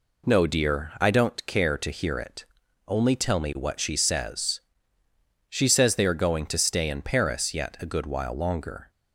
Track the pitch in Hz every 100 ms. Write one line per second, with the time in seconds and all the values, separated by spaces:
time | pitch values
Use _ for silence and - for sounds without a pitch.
0 | _ _ - 107 82 80 76 71 76 -
1 | 104 113 117 - - 107 82 71 78 -
2 | 85 64 - - - _ _ _ - 104
3 | 120 131 - 95 76 69 69 - - 76
4 | - 78 57 - - - _ _ _ _
5 | _ _ _ _ _ - 131 - 123 -
6 | 98 82 90 80 76 - - 90 78 71
7 | - 131 82 60 - 78 69 - 82 82
8 | 71 67 64 64 87 85 - - - _
9 | _